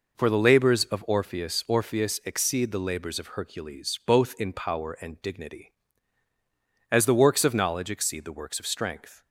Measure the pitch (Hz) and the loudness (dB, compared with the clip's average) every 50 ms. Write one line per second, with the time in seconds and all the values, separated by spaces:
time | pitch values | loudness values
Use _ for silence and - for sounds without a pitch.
0 | _ _ _ - 123 117 107 104 107 120 135 135 131 127 123 107 - - 110 98 | _ _ _ 0 0 2 2 4 6 8 8 8 6 4 2 2 0 -2 -4 -6
1 | - - 104 101 95 - - 90 85 82 - - - - 117 117 107 - - 110 | -2 0 0 0 0 -2 -6 -8 -6 -4 -6 -8 -4 0 -2 -2 0 -2 -2 -2
2 | 107 104 - - _ 95 - - - - - 127 123 113 101 98 92 92 90 87 | -2 -2 -4 -6 _ -8 -4 -2 -2 -2 0 -2 -2 -2 -2 -4 -4 -4 -4 -4
3 | 82 85 78 - 80 - - - 90 _ - 87 78 76 71 67 67 - - - | -6 -6 -8 -8 -10 -8 -10 -10 -10 _ -10 -12 -12 -12 -14 -10 -8 -8 -8 -6
4 | _ - 117 127 127 - - - 110 95 92 - - 92 85 80 80 80 82 - | _ 4 4 4 4 2 -4 -6 -6 -6 -6 -6 -4 -4 -4 -4 -4 -8 -10 -10
5 | 90 85 80 _ - 98 90 - 80 73 76 73 - _ _ _ _ _ _ _ | -12 -12 -12 _ -10 -10 -10 -10 -14 -14 -16 -18 -20 _ _ _ _ _ _ _
6 | _ _ _ _ _ _ _ _ _ _ _ _ _ _ _ _ _ _ 117 120 | _ _ _ _ _ _ _ _ _ _ _ _ _ _ _ _ _ _ 2 2
7 | 113 135 123 117 135 143 143 - - 139 117 107 98 87 82 90 90 95 104 - | 4 4 6 6 6 6 6 4 0 2 2 2 0 0 0 -4 -6 -6 -6 -4
8 | - - - 78 76 87 76 73 73 71 - - - - - - 117 95 73 - | -4 -6 -6 -6 -10 -12 -12 -12 -12 -10 -10 -8 -6 -6 -6 -4 -4 -6 -6 -10
9 | - - - - _ _ | -16 -20 -20 -20 _ _